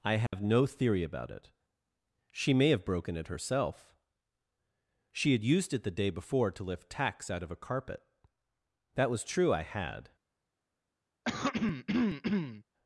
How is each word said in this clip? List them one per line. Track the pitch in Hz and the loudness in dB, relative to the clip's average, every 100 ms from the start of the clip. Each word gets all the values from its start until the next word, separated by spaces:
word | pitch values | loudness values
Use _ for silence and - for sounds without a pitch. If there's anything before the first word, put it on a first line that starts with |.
"I | 104 | 2
have | 110 117 98 | 2 0 -2
no | 104 113 | 2 4
theory | 135 - 123 98 | 4 2 2 2
about | 80 69 58 | 0 -4 -8
it. | 50 - _ _ _ _ _ _ _ _ | -12 -18 _ _ _ _ _ _ _ _
She | - - | -4 4
may | 131 147 | 6 6
have | 120 - | 4 2
broken | 90 87 82 | -2 -2 -6
it | 80 | -6
herself. | 90 - 135 87 - - _ _ _ _ _ _ _ _ _ _ _ _ | -8 -2 -2 -2 -4 -20 _ _ _ _ _ _ _ _ _ _ _ _
She | - 147 | -2 2
had | 123 | 4
used | 110 180 180 | 4 2 2
it | 123 | -4
the | 101 | -4
day | 90 101 | -2 -2
before | 90 - 135 107 | -2 -2 0 0
to | - | -2
lift | 92 87 _ | -6 -6 _
tacks | - 131 - - | -4 -4 -4 -8
out | 87 | -6
of | 85 | -6
a | 85 | -12
carpet." | - 131 - - _ _ _ _ _ _ _ _ _ | -6 -6 -6 -14 _ _ _ _ _ _ _ _ _
That | - 127 | -2 0
was | 120 | -2
true; | - - 180 | -4 0 2
I | 82 | 2
had. | 80 107 78 50 62 _ _ _ _ _ _ _ _ _ _ _ 240 - 269 247 208 143 - 220 226 143 - 196 147 107 - _ | -2 -6 -6 -8 -16 _ _ _ _ _ _ _ _ _ _ _ -6 -4 -4 0 -2 -2 0 2 2 0 0 0 -2 -8 -18 _